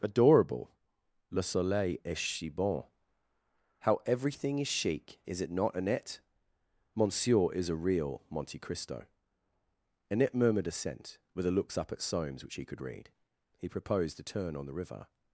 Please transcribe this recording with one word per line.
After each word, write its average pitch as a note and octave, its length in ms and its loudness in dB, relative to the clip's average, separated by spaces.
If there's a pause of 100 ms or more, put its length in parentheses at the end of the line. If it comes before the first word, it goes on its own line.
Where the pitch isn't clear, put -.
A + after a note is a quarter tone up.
"Adorable! A2 680 6 (580)
Le F#2 140 -2
soleil F#2 600 0
est D#2+ 140 -6
si - 320 -6
bon! E2 360 -2 (960)
How A2 240 4
everything C#3 540 0
is C#3+ 80 -2
chic, - 580 -2
is F2+ 160 -4
it E2 100 -2
not, F#2 240 0
Annette? F#2+ 460 -4 (760)
Monsieur G#2+ 580 2
is F2 160 -2
a E2 60 0
real D#2+ 540 0
Monte C#2+ 300 -8
Cristo." C2+ 460 -10 (1040)
Annette A#2+ 260 2
murmured A2 320 4
assent, - 520 -8 (140)
with F2+ 120 -4
a F2 60 4
looks F#2 260 0
up D#2+ 140 -4
at - 100 -8
Soames D2+ 420 -4
which - 120 -12
he C2+ 100 -8
could C2 160 -12
read. B1+ 300 -12 (480)
He F2+ 100 -8
proposed F2+ 520 0
a - 40 -18
turn F2 320 -6
on C#2 100 -6
the C#2 80 -10
river. E2 340 -10 (260)